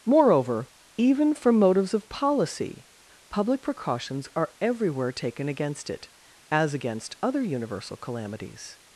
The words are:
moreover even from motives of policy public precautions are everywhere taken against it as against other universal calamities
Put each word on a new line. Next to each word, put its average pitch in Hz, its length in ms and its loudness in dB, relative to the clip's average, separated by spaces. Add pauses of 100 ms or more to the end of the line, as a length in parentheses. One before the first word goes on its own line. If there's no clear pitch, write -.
moreover 151 640 4 (280)
even 277 360 4
from 240 260 4
motives 190 340 4
of 214 160 -4
policy - 800 -2 (420)
public 226 320 -2
precautions 135 720 -6
are 160 240 -2
everywhere 190 520 -2
taken 131 360 -6
against 147 420 -6
it - 200 -12 (400)
as 156 240 0
against 123 480 -6
other 262 220 -2
universal 117 540 -6
calamities 107 800 -12 (160)